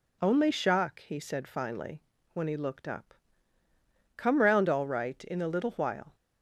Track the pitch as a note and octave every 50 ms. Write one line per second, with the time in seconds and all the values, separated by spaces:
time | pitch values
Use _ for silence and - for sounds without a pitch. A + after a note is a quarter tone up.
0 | _ _ _ _ F3 F#3 A#3+ D4 D4+ D4+ D4 - - G3 F3+ F#3+ F#3 D3+ _ -
1 | - - D#3 D3 - - D3+ C#3 C3 - - E3 E3 A2+ A#2 G2+ D2+ - D#3 D3+
2 | _ _ _ _ _ _ _ F3 E3 D#3 D3+ D3+ C#3+ C3+ C3+ - - D3+ A2+ -
3 | - _ - _ _ _ _ _ _ _ _ _ _ _ _ _ _ _ _ _
4 | _ _ _ - - A#3 C#4 D4+ G#3+ G#3 G#3+ G#3 G3 F3 D3 C#3 C#3+ C#3 C3+ A#2+
5 | A#2+ B2+ C3+ _ - - F3+ F3+ E3+ E3 E3 F3+ - A#3 - - D#3 B2 A2 -
6 | - - _ _ _ _ _ _